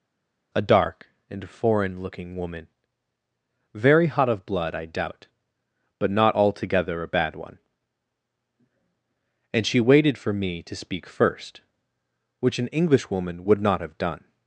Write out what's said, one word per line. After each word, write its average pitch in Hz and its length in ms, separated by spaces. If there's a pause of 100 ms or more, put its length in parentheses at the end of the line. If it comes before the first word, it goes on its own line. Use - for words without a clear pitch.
(540)
A 107 60
dark 98 480 (220)
and 98 180
foreign 98 540
looking 90 340
woman, 85 300 (1040)
very 147 340
hot 135 220
of 104 160
blood, 85 300
I 82 100
doubt, 82 420 (720)
but 98 120
not 110 260
altogether 92 720
a 80 40
bad 80 280
one. 80 240 (1900)
And 110 120
she 127 140
waited 139 380
for 104 160
me 90 300
to - 100
speak - 320
first, - 560 (760)
which 127 180
an 123 100
Englishwoman 95 800
would 101 160
not 98 220
have 82 160
done. 82 260 (220)